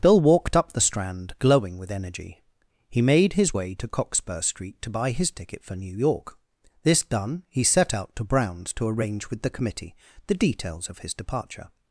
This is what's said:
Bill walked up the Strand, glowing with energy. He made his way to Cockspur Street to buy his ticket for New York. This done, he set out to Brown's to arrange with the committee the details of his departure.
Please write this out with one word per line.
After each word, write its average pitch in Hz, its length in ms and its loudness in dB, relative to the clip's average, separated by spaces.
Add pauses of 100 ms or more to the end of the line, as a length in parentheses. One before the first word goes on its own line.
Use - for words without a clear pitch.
Bill 202 180 8
walked 165 380 6
up - 160 2
the - 80 -2
Strand, 92 580 -2
glowing 120 380 4
with 92 140 -10
energy. 90 500 -10 (480)
He 120 120 0
made 156 320 4
his 208 200 2
way 92 220 -4
to 113 140 -8
Cockspur - 540 -6
Street - 420 -8
to 117 80 -8
buy 113 180 -2
his 139 220 -2
ticket - 320 -14
for 98 120 -10
New 92 220 -10
York. 135 400 -2 (460)
This 160 180 4
done, 117 480 -6
he 127 140 -2
set 180 320 2
out 98 200 -8
to - 80 -6
Brown's 98 500 -2
to 117 140 -4
arrange 110 440 -4
with 113 100 -8
the 131 80 -4
committee 104 460 -6 (320)
the 202 80 2
details 92 520 -2
of - 120 -14
his - 160 -10
departure. - 560 -10 (200)